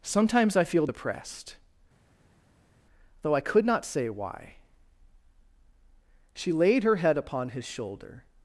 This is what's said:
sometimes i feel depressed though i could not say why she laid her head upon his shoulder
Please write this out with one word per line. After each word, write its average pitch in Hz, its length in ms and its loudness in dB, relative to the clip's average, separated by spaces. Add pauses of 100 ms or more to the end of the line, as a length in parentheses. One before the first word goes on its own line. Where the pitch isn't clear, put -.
sometimes 220 540 2
i 180 80 6
feel 160 240 2
depressed - 720 -8 (1700)
though 151 120 2
i 139 60 2
could 214 260 2
not - 200 0
say 123 240 -4
why 101 460 -10 (1800)
she - 180 -6
laid 185 320 4
her 220 140 4
head 160 200 2
upon 131 320 -6
his 120 160 -10
shoulder - 600 -12 (200)